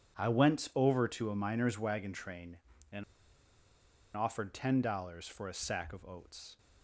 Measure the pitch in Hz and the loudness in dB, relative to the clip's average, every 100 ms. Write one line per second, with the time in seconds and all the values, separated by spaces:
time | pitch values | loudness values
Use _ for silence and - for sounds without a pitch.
0 | _ - 104 117 147 156 - 139 131 131 | _ -2 2 6 6 6 -2 4 4 4
1 | 117 - 110 104 101 113 120 101 107 104 | 2 0 -2 0 0 2 0 2 -2 -2
2 | 98 90 - 87 85 87 _ - - 101 | -4 -8 -10 -10 -12 -16 _ -20 -12 -10
3 | 101 _ - _ _ _ _ _ _ _ | -12 _ -20 _ _ _ _ _ _ _
4 | - 104 113 - 98 - 131 131 120 98 | -10 -2 0 0 -6 -2 2 4 2 0
5 | 90 85 - - 98 87 - 98 82 92 | -4 -10 -12 -8 -8 -6 -4 -4 -4 -10
6 | 92 90 - - - - _ - | -12 -14 -14 -16 -18 -20 _ -20